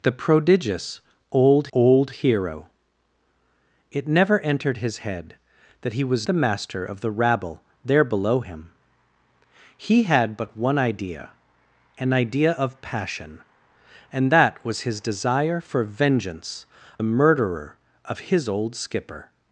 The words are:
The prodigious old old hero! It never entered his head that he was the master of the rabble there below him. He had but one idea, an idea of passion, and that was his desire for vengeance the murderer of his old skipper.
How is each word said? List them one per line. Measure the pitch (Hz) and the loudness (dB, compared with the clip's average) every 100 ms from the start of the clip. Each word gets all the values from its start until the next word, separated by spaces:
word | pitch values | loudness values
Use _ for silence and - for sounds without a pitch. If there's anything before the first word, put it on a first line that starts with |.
The | 131 | -2
prodigious | 123 - 156 156 185 127 90 - - _ _ _ | -2 2 2 4 2 2 -6 -8 -16 _ _ _
old | 135 131 143 143 | 4 6 4 2
old | 127 123 131 139 | 4 6 6 4
hero! | - 139 110 90 78 - _ _ _ _ _ _ _ _ _ _ _ _ | 0 0 0 -2 -8 -16 _ _ _ _ _ _ _ _ _ _ _ _
It | 143 135 | -8 0
never | 160 190 208 | 2 4 2
entered | 156 143 143 123 | 2 0 0 -2
his | 113 - | -4 -6
head | 110 90 82 - _ _ _ _ | -8 -8 -10 -20 _ _ _ _
that | 127 | -6
he | 110 | -4
was | 131 123 107 | 0 0 0
the | |
master | 175 123 101 - 95 | 0 0 -2 -6 -8
of | 95 101 | -8 -6
the | 113 | -6
rabble | 107 120 113 87 80 _ _ | 0 2 2 -2 -12 _ _
there | 120 143 | 0 2
below | 131 107 101 127 | 2 0 0 -2
him. | 92 80 82 _ _ _ _ _ _ _ _ _ _ _ | -4 -14 -16 _ _ _ _ _ _ _ _ _ _ _
He | - 233 | 2 2
had | 208 143 113 107 | 4 2 2 -2
but | 107 107 | -10 -4
one | 123 143 | -2 0
idea, | 123 101 95 78 - _ _ _ _ _ _ - | 0 -2 -8 -10 -16 _ _ _ _ _ _ -6
an | 131 | 0
idea | 131 117 131 156 | 0 0 0 0
of | 160 135 - | 0 -4 -6
passion, | - 117 95 - 78 80 _ _ _ _ _ - _ | -8 -8 -6 -10 -14 -18 _ _ _ _ _ -20 _
and | 135 131 | -2 2
that | 165 127 - | 4 4 0
was | 113 110 | -8 -6
his | 123 107 | -6 -6
desire | 117 101 127 131 151 170 | -6 -4 -2 0 -2 -4
for | - 135 | -4 -4
vengeance | 107 104 143 131 95 82 - - - _ - - | -4 0 2 2 -2 -12 -14 -16 -20 _ -20 -6
the | |
murderer | 110 117 151 147 101 82 73 _ _ _ | -2 2 4 4 0 -4 -10 _ _ _
of | - - | -10 -10
his | - 180 120 | -2 -2 0
old | 101 113 | -4 -4
skipper. | 120 - 104 - 78 - _ _ | -8 -8 -8 -8 -20 -20 _ _